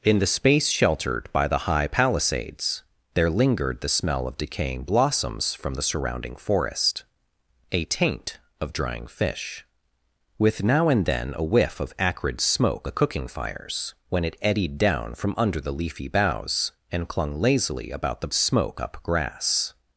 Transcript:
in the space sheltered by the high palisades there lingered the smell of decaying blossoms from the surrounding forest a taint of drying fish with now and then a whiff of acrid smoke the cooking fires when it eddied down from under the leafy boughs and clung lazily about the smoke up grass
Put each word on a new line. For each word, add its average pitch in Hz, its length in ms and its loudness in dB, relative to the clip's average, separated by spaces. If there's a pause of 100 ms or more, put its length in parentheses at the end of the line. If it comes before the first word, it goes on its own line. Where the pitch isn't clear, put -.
in 107 140 6
the 95 80 4
space 143 420 2
sheltered 65 640 0
by 71 160 2
the 73 220 0
high 76 160 2
palisades - 960 -2 (320)
there 85 160 2
lingered 82 520 0
the 69 80 -4
smell 67 380 0
of 64 120 -8
decaying 67 420 -4
blossoms 82 720 0
from 67 220 -6
the 69 80 -4
surrounding 62 520 -4
forest - 680 0 (680)
a 85 140 2
taint - 540 -2 (200)
of 71 140 -4
drying 58 320 -4
fish - 580 -4 (760)
with 107 240 4
now 151 260 4
and 110 160 4
then 65 300 -2
a 80 80 -2
whiff 87 360 2
of 71 200 -4
acrid 78 420 -2
smoke - 460 0
the - 120 -6
cooking 78 300 0
fires - 680 -8 (160)
when 87 160 2
it - 160 -4
eddied 95 380 0
down 65 340 2
from 101 240 -2
under 92 240 0
the 69 120 -4
leafy 76 360 -4
boughs 76 640 0 (200)
and 85 160 -2
clung 73 320 -2
lazily 78 520 0
about 69 320 -4
the 73 100 -6
smoke - 460 0
up - 220 -8
grass - 720 -2 (240)